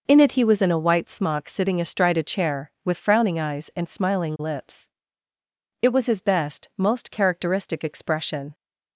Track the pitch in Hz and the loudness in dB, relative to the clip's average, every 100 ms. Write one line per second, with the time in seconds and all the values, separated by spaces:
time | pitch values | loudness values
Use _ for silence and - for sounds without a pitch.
0 | - 294 285 - 226 208 185 165 165 170 | 6 6 6 4 2 4 2 2 2 2
1 | - - 180 151 - - 190 180 170 - | 0 -4 -2 -2 -4 -2 0 0 -2 0
2 | 180 165 156 - 165 139 143 _ 175 175 | 2 2 -2 -2 -2 -4 -8 _ -4 -2
3 | - 220 220 165 151 147 - - 170 - | 0 2 2 -2 -4 -6 -8 -8 -8 -2
4 | 190 196 165 151 156 143 - - - _ | -2 0 -2 -4 -6 -6 -8 -16 -18 _
5 | _ _ _ _ _ _ _ _ 247 247 | _ _ _ _ _ _ _ _ 0 2
6 | 247 208 - 185 147 - - - 190 240 | 0 0 0 0 -2 -8 -14 -2 -2 -2
7 | - - 196 175 175 190 - 156 156 - | -6 0 0 0 -2 -2 -4 -6 -6 -8
8 | - 156 - 147 143 - _ _ _ | -4 -4 -4 -6 -10 -14 _ _ _